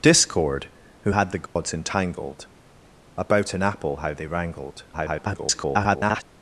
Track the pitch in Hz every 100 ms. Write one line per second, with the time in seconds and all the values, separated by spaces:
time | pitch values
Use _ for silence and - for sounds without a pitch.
0 | 147 165 - - 76 69 - - - -
1 | 107 101 98 92 - 85 80 82 78 101
2 | 90 78 69 69 - - - - - -
3 | - - 95 104 98 92 98 101 76 71
4 | 78 76 78 85 85 76 69 - - -
5 | 78 78 - 98 - - 73 73 104 98
6 | 104 107 - -